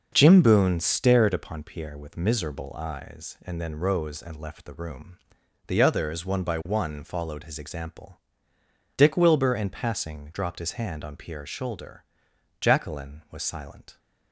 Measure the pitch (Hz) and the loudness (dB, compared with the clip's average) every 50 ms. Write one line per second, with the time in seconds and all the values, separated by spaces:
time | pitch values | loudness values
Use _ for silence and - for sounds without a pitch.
0 | _ _ _ - 135 160 190 190 139 117 107 101 95 92 90 82 - - - - | _ _ _ 6 8 10 10 10 10 8 8 8 6 4 2 0 -2 -4 -4 2
1 | - 123 123 123 110 101 87 80 - - 87 78 76 - - 85 78 73 73 73 | 4 6 6 6 6 4 2 -2 -6 -8 -12 -12 -12 -12 -10 -10 -10 -8 -10 -12
2 | 73 73 - 82 85 104 123 110 90 76 69 - 69 69 - - 80 80 73 71 | -14 -10 -6 -2 0 0 0 0 -4 -6 -6 -8 -10 -10 -8 -8 -8 -6 -8 -8
3 | - - - - - - - _ - - 87 82 85 82 78 76 87 95 98 87 | -12 -14 -16 -16 -16 -16 -16 _ -10 -8 -6 -4 -4 -6 -4 -2 0 0 0 0
4 | 78 76 73 - - 85 80 73 76 76 - - - - 69 78 85 82 71 65 | -2 -4 -8 -10 -12 -12 -12 -10 -10 -10 -10 -12 -16 -16 -12 -10 -10 -10 -10 -12
5 | 73 92 87 _ _ _ _ _ _ _ _ _ _ - 92 101 123 156 123 98 | -14 -18 -20 _ _ _ _ _ _ _ _ _ _ -2 2 4 4 4 4 0
6 | 80 76 80 82 85 92 98 95 90 87 82 82 80 90 104 107 92 78 76 73 | -2 -2 -4 -6 -4 -2 -2 -2 0 -2 -2 -4 -2 -2 -2 -2 -2 -2 -6 -8
7 | 73 - - 87 85 80 76 73 73 78 76 78 76 - - 85 82 85 _ - | -10 -6 -6 -4 -4 -4 -6 -8 -10 -12 -12 -12 -12 -10 -8 -8 -8 -8 _ -14
8 | 80 - - _ _ _ _ _ _ _ _ _ _ _ _ _ _ _ _ - | -18 -18 -20 _ _ _ _ _ _ _ _ _ _ _ _ _ _ _ _ 6
9 | 135 160 - 175 170 170 160 139 135 127 123 101 104 92 - - - 117 110 - | 6 6 6 4 6 6 6 6 4 0 2 0 -2 -4 -4 -2 -2 -2 -2 -2
10 | - 80 78 73 73 76 - - 95 87 - - 85 - - - 117 98 80 78 | -6 -8 -8 -10 -12 -10 -6 -4 -4 -4 -4 -6 -8 -8 -6 -4 -4 -4 -4 -6
11 | 76 76 73 - - - 80 73 73 - - - 131 127 107 92 76 - - - | -8 -10 -12 -12 -10 -10 -10 -8 -8 -10 -8 -6 -6 -6 -6 -8 -10 -14 -16 -20
12 | _ _ _ _ _ _ _ _ _ _ _ _ - 117 127 151 - 90 78 71 | _ _ _ _ _ _ _ _ _ _ _ _ 2 2 2 2 0 -6 -8 -8
13 | 69 71 71 76 _ _ - 73 - - - 78 73 71 71 78 - - - _ | -8 -10 -14 -16 _ _ -12 -10 -8 -8 -8 -8 -12 -12 -16 -18 -20 -20 -20 _
14 | _ _ _ _ _ _ | _ _ _ _ _ _